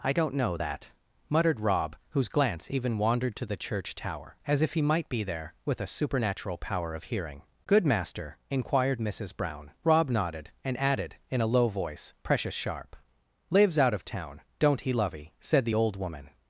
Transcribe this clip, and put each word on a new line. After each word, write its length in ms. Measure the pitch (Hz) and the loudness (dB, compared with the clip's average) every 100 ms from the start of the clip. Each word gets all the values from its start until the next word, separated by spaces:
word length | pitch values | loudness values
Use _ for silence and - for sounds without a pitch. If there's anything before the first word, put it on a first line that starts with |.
"I 100 | 139 | 0
don't 200 | 143 156 | 0 0
know 240 | 139 113 82 | 2 0 0
that," 360 | 78 73 - _ _ _ _ | -2 -4 -10 _ _ _ _
muttered 320 | 151 170 120 | 2 2 2
Rob, 380 | 107 92 80 - _ | 2 2 0 -6 _
whose 180 | 139 127 | -2 0
glance 420 | 147 131 85 - | 2 0 0 -4
even 260 | 135 120 110 | -2 0 2
wandered 380 | 107 120 123 - | 2 2 -2 -4
to 100 | 110 | -6
the 120 | 101 | -4
church 380 | - 101 - - | -2 -4 -4 -6
tower, 420 | 95 78 76 - - | -6 -6 -10 -12 -2
as 140 | 143 | 2
if 120 | 156 | 2
he 80 | 165 | 2
might 280 | 147 160 - | 2 0 -2
be 140 | 120 | -4
there, 320 | 95 82 78 _ - | -2 -4 -8 _ -4
with 160 | 131 | -2
a 60 | 98 | -2
supernatural 680 | - 147 135 110 95 104 87 | -2 0 0 0 -2 -6 -6
power 380 | - 95 85 80 | -2 -2 -2 -6
of 100 | |
hearing. 380 | - 113 80 69 - _ - | -4 -4 -4 -10 -18 _ 4
"Good 180 | 208 | 4
master?" 540 | 170 107 85 - 82 - _ | 6 2 0 -6 -10 -12 _
inquired 480 | 135 123 139 131 120 | -4 0 0 2 0
Missus 340 | 110 - 98 | -2 -4 -8
Brown. 380 | - 87 73 73 _ | -4 -6 -6 -14 _
Rob 280 | 165 160 147 | 2 4 4
nodded; 400 | 117 87 80 76 _ | 0 0 -4 -12 _
and 140 | 135 127 | -6 -2
added, 380 | 139 131 82 - _ | 0 0 -4 -10 _
in 100 | 127 | -2
a 100 | 113 | 2
low 160 | 123 120 | 4 4
voice, 460 | 98 82 76 - _ | 0 -4 -6 -8 _
"precious 320 | - 139 101 | -2 0 0
sharp." 420 | - 104 78 62 - _ _ _ _ _ | -4 -4 -6 -10 -20 _ _ _ _ _
"Lives 300 | 185 208 156 | 4 4 6
out 160 | 131 104 | 4 2
of 100 | - | -4
town, 360 | 98 78 73 _ _ | -8 -8 -12 _ _
don't 220 | 147 143 | 2 4
he, 120 | 131 | 0
lovey?" 400 | 120 98 78 73 _ | 2 0 -2 -14 _
said 260 | - 143 117 | 2 2 4
the 100 | |
old 220 | 110 113 95 | 2 2 0
woman. 340 | 90 76 69 _ | -6 -6 -14 _